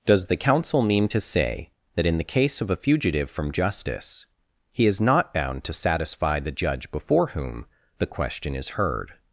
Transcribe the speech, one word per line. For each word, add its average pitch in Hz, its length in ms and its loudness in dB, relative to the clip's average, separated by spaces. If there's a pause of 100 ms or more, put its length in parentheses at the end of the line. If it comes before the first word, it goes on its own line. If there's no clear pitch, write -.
Does 98 220 6
the 90 100 0
counsel 147 440 2
mean 104 260 4
to 110 120 0
say - 520 -2 (240)
that 82 100 0
in 82 120 2
the 82 60 -2
case - 380 0
of 95 100 -2
a 90 40 2
fugitive 85 540 0
from 73 220 -4
justice - 720 -4 (460)
he 117 140 2
is 104 160 4
not 131 320 2
bound 67 320 -4
to - 80 -4
satisfy 80 680 0
the 71 120 -6
judge 69 400 -4
before 151 360 0
whom, 62 380 -8 (320)
the - 100 -2
question - 480 -6
is 67 140 -4
heard? 62 440 -4 (200)